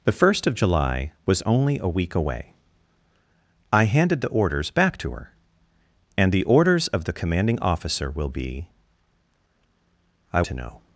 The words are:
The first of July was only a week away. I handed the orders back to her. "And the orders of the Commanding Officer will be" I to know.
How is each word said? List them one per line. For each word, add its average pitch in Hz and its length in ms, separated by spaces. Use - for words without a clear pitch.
The - 80
first - 360
of 135 80
July 71 560
was 95 180
only 135 360
a - 80
week 87 280
away. 73 380
I 107 120
handed 156 380
the - 80
orders 76 420
back 180 260
to 65 140
her. 57 200
"And 95 140
the 95 120
orders 170 440
of 87 180
the - 80
Commanding 95 460
Officer 80 500
will 73 200
be" 65 360
I 87 120
to 64 100
know. 62 260